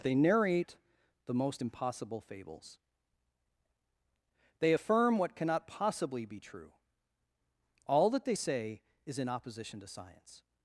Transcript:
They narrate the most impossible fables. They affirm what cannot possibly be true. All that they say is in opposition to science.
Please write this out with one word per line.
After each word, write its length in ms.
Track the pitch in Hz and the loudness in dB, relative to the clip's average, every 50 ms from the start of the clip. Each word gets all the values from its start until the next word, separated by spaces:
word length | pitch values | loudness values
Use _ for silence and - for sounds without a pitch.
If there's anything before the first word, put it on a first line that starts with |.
| - | 0
They 120 | 131 131 | 2 4
narrate 600 | 135 147 165 208 226 214 190 175 175 175 - - _ _ _ _ _ _ _ _ _ _ | 6 6 6 6 6 4 4 2 2 0 -2 -8 _ _ _ _ _ _ _ _ _ _
the 80 | - 120 | -4 -2
most 300 | 123 135 139 131 - | 0 0 -2 -2 -4
impossible 580 | 127 113 - - 131 127 120 - 120 101 113 110 | -8 -8 -6 -4 -4 -4 -4 -6 -10 -8 -10 -12
fables. 580 | - _ 107 98 92 80 80 - - - - _ _ _ _ _ _ _ _ _ _ _ _ _ _ _ _ _ _ _ _ _ _ _ _ _ _ _ _ _ _ _ _ _ _ _ _ _ | -10 _ -16 -14 -14 -14 -16 -16 -16 -20 -20 _ _ _ _ _ _ _ _ _ _ _ _ _ _ _ _ _ _ _ _ _ _ _ _ _ _ _ _ _ _ _ _ _ _ _ _ _
They 140 | 160 160 | 4 4
affirm 460 | 160 156 - - 220 226 240 240 233 208 | 4 4 4 2 4 4 6 4 4 2
what 180 | 180 160 _ | 0 -2 _
cannot 320 | - 165 165 160 165 _ - | -4 -2 0 0 -2 _ -8
possibly 580 | - - 202 214 - - 175 143 131 123 113 | -8 -2 -2 -2 -2 -2 -6 -4 -4 -6 -8
be 140 | 104 107 98 | -8 -12 -16
true. 320 | - - - 92 78 76 _ _ _ _ _ _ _ _ _ _ _ _ _ _ _ _ _ _ _ _ _ _ _ | -16 -16 -16 -16 -16 -18 _ _ _ _ _ _ _ _ _ _ _ _ _ _ _ _ _ _ _ _ _ _ _
All 240 | - 139 147 180 214 | 2 4 4 4 4
that 140 | 247 269 - | 2 0 -2
they 120 | 262 220 | -2 -4
say 480 | - - 170 143 120 110 110 110 - _ _ _ _ _ | -2 -2 -4 -4 -4 -4 -6 -10 -12 _ _ _ _ _
is 120 | 156 131 | -8 -6
in 100 | 139 131 | -4 -4
opposition 520 | 123 123 120 _ 123 107 113 110 - - 104 | -4 -4 -6 _ -10 -12 -12 -12 -12 -12 -14
to 80 | 98 | -14
science. 540 | - - 104 90 92 85 85 _ - - - _ _ _ _ | -14 -14 -16 -16 -16 -18 -20 _ -20 -20 -20 _ _ _ _